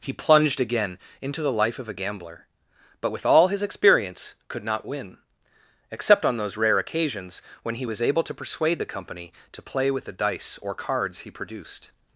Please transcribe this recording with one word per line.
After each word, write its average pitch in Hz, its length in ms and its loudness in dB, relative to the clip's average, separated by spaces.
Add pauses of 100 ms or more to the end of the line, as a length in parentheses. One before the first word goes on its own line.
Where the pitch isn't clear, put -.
He - 120 -6
plunged 151 460 4
again 110 380 0 (240)
into 143 220 -6
the 143 80 2
life 113 260 0
of 120 100 -10
a 107 60 -8
gambler, 95 540 -8 (560)
but 107 100 0
with 107 140 -6
all 156 220 8
his 190 140 -2
experience 165 720 2 (140)
could 110 160 -8
not 107 220 -2
win 120 320 -8 (760)
except 190 320 4
on 127 120 2
those 104 200 -4
rare 110 220 4
occasions 107 640 -4 (220)
when 117 100 -4
he 123 120 -4
was 98 180 -2
able 147 200 2
to 143 120 -6
persuade 156 440 -2
the 117 80 -4
company 90 480 -10 (200)
to 104 100 -12
play 135 260 -2
with 135 160 -2
the 104 60 -8
dice - 500 -2
or 101 140 -6
cards 107 460 -4
he 104 100 -12
produced. 98 600 -12 (240)